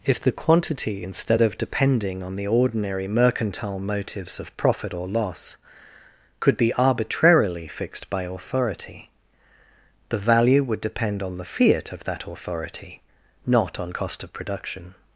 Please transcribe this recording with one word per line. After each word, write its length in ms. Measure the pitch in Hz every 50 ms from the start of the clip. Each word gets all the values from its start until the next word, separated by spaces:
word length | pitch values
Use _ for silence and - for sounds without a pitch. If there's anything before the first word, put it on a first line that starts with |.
| _
If 160 | - 131 -
the 120 | - 135
quantity, 720 | - - - - 165 175 165 - 156 - - 117 101 98 98
instead 380 | 95 92 - - - 113 110
of 160 | 117 107 -
depending 680 | - 113 - - - 135 139 135 117 104 95 92 92 92
on 120 | 92 95
the 120 | 98 101
ordinary 600 | 101 110 120 127 120 110 110 104 98 95 95 95
mercantile 720 | 98 104 117 123 123 - - 117 104 92 - - 104 98 95
motives 600 | 95 101 104 101 98 - - 101 90 87 - -
of 160 | 87 - _
profit 380 | - - 135 113 - - 95 -
or 140 | 87 90
loss, 500 | 95 101 113 110 95 90 - - - - _ _ - - - - - - - - - _ _ _ _ _ _
could 160 | - 143 113
be 160 | - 120 113 -
arbitrarily 920 | - 127 131 123 113 107 - - - - 170 175 147 110 95 87 85 82
fixed 420 | 78 - - 95 85 - - - _
by 140 | 95 95 90
authority, 880 | 90 92 92 - - - 131 127 110 - - - - 95 - - _ _ _ _ _ _ _ _ _ _ _ _ _ _ _ _ _ _ _ _
the 100 | _ -
value 460 | 104 101 117 117 117 120 123 135 143 139
would 160 | 127 110 104
depend 420 | - 107 _ - 120 104 104 98
on 140 | 95 95 92
the 80 | 87 90
fiat 480 | - - - 254 208 107 80 - -
of 140 | - 87 -
that 200 | - 87 - -
authority, 760 | - 85 - - - 87 82 80 76 - - - 85 - _ _ _ _ _ _ _ _ _ _
not 320 | 120 123 117 95 85 -
on 140 | - 90 87
cost 340 | 87 - 98 92 - - -
of 100 | 87 -
production. 600 | - 92 101 98 95 - - - 92 87 90 92 _ _ _ _